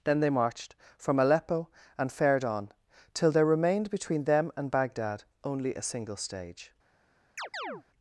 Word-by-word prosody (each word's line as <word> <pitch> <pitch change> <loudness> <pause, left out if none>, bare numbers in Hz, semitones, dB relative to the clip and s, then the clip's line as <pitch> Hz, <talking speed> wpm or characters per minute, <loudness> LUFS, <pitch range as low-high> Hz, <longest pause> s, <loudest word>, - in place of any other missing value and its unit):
Then 150 0 +3
they 150 -1 +4
marched 120 -3 -1 0.2
from 140 -2 +1
Aleppo 160 +4 +3 0.3
and 130 -2 -2
fared 140 -3 +3
on, 105 -3 -4 0.4
till 165 -2 +4
there 155 0 +6
remained 170 +7 +3
between 175 -7 -2
them 150 +2 +3
and 140 -2 -5
Baghdad 115 -6 -2 0.2
only 135 -1 -3
a - - -9
single 110 -4 -5
stage. 90 -3 -9
140 Hz, 140 wpm, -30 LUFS, 120-155 Hz, 0.4 s, there